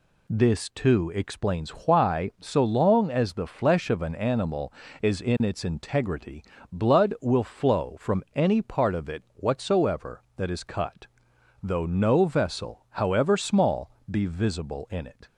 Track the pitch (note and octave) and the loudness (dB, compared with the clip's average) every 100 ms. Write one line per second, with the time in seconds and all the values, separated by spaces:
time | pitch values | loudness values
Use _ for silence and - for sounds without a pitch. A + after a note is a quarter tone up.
0 | _ _ _ A2 A#2+ G#2+ - - C3 A#2 | _ _ _ 2 4 2 -4 -2 2 2
1 | E2 G2 F#2+ - G#2 F2 D#2 - - E3 | 2 -4 -6 -4 -2 -2 -6 -6 2 4
2 | A2 D#2+ F#2+ _ - D3 A#2 A2+ F3 A3+ | 4 0 -4 _ -2 0 2 4 4 4
3 | F#3+ B2 A2 - E2 - C3 F3 - G2+ | 2 0 -2 -4 -8 -2 2 2 0 -2
4 | D#2+ E2 A2+ A#2+ F2 D2 C#2 - - - | -2 -2 -2 0 -2 -4 -8 -12 -20 -2
5 | G#2+ G2 A#2+ A#2+ G#2+ F#2 F#2+ D#2 - C#3+ | -2 0 -2 0 0 0 -4 -4 -2 -2
6 | B2 D#2 - D#2 - - - F2 A2 D3+ | -2 -6 -8 -16 -18 -20 -14 -2 4 4
7 | G#3 - B2 B2+ A#2 - C#3 G2 B1+ C2+ | 4 0 0 0 0 0 2 2 0 -8
8 | - F#2+ - - E3+ A3 - - A#2 F2 | -2 -2 -2 0 2 2 0 0 0 0
9 | D2 D#2 _ - G#2+ C3 - G3 B2+ F2 | -6 -10 _ -4 -2 -2 0 2 2 -2
10 | B1+ A#1+ _ - F#2 F2 - - D#2 _ | -8 -16 _ -6 -4 -4 -6 -6 -6 _
11 | - _ _ _ _ _ F#2+ F2 E2 F2+ | -20 _ _ _ _ _ -4 -2 0 2
12 | G#2+ C#3+ F#3 C#3+ F#2+ - A#1 - _ - | 4 4 4 0 -2 -4 -12 -14 _ -4
13 | G2+ G2 D3 G3+ - G3+ C#3+ C2 - _ | 0 2 2 0 2 2 2 0 -8 _
14 | - G2+ G2 E2+ A2 F2 D2 C#2+ D2 F2+ | -6 -2 -2 0 -2 -2 -8 -10 -8 -8
15 | C#2+ _ - | -8 _ -20